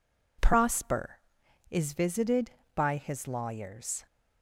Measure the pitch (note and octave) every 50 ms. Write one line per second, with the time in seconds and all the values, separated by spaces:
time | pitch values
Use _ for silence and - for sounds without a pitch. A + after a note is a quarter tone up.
0 | _ _ _ _ _ _ _ - - - - A#3 A#3 A#3+ - - - - B2 -
1 | - - - _ _ _ _ _ _ _ _ _ _ - - F3 D#3 C#3+ D3 -
2 | F3 F3 E3+ A3 A3+ A3+ B3 B3+ A#3+ - - _ _ _ _ - D3 C#3+ D3 C#3+
3 | - - C#3+ C3 - C3+ B2+ A#2+ A#2 A#2 A2+ A2 G#2 F#2 G2+ A2+ - - - -
4 | - _ _ _ _ _ _ _